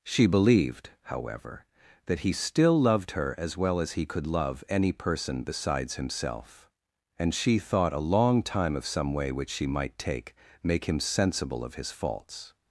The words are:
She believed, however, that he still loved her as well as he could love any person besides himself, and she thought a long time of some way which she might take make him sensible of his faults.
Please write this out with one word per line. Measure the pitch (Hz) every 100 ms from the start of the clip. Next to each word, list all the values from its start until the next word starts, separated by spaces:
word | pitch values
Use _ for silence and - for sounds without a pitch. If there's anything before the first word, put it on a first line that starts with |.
She | - -
believed, | 107 98 104 113 65 62 - _
however, | - 64 60 55 57 - _ _ - _ -
that | 87
he | 101
still | 87 - - 165 165
loved | 123 110 92
her | 85 69 64
as | 82 85
well | 92 87
as | 82
he | -
could | 78 90 76
love | 82 69 67 -
any | 98 95
person | - 92 80 - 64
besides | - - - 69 65
himself, | - 65 - 67 57 - - _ _ _ _ _ -
and | 85
she | - 127 110
thought | - 101 87
a | 71
long | 78 98 120 123
time | - 101 82
of | 71
some | - - 71
way | 71 69
which | 65 69
she | - 71
might | 69 67 -
take | - 65 - _ - -
make | 85 85
him | - 78
sensible | - - 95 - 67 62
of | 60
his | - -
faults. | - 73 52 - - - _ _